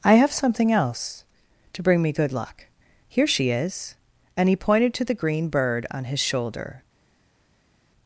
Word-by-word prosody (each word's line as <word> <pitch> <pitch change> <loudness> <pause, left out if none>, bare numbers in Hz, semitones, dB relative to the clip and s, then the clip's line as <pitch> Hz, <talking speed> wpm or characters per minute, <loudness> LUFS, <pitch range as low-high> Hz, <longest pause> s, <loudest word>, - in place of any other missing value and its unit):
I 210 - +8
have 275 +5 +6
something 230 -5 +1
else 135 - -2 0.5
to 185 - -9
bring 180 -1 +4
me 160 -2 +1
good 150 -2 -1
luck. 120 -4 -8 0.4
Here 265 +5 +2
she 135 - +2
is!" 160 +11 -4 0.4
and 185 +1 +3
he 190 - +4
pointed 225 +4 +2
to 255 - -2
the 250 - -2
green 160 -4 -2
bird 125 -4 -1
on 130 - -8
his 140 +2 -2
shoulder. 120 -4 -4
165 Hz, 165 wpm, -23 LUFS, -, 0.5 s, I